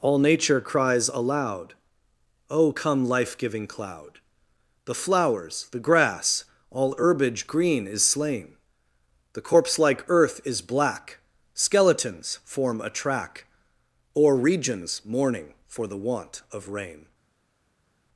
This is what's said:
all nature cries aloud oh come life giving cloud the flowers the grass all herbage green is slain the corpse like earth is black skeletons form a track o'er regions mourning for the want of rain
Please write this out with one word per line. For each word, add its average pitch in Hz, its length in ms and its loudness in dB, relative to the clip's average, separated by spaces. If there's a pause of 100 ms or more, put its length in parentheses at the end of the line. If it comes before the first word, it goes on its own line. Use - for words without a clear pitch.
all 139 160 2
nature 147 420 4
cries 127 500 0
aloud 123 640 -4 (760)
oh 156 220 2
come 139 360 0
life 123 320 -2
giving 107 300 -6
cloud 90 520 -14 (640)
the 123 100 -6
flowers 135 800 0
the 123 60 -8
grass 123 680 2 (260)
all 135 260 -2
herbage 143 500 0
green 156 380 0
is 101 160 -4
slain 139 540 -2 (760)
the - 80 -10
corpse 165 360 4
like 147 320 2
earth 165 360 4
is 113 160 -6
black 127 580 -4 (340)
skeletons 160 920 2
form 123 340 -4
a 107 100 -8
track - 580 -6 (680)
o'er 147 220 6
regions 123 680 -2
mourning 113 500 -2 (140)
for - 180 -8
the 101 120 -10
want 104 460 -8 (100)
of 98 160 -12
rain 90 400 -12 (1080)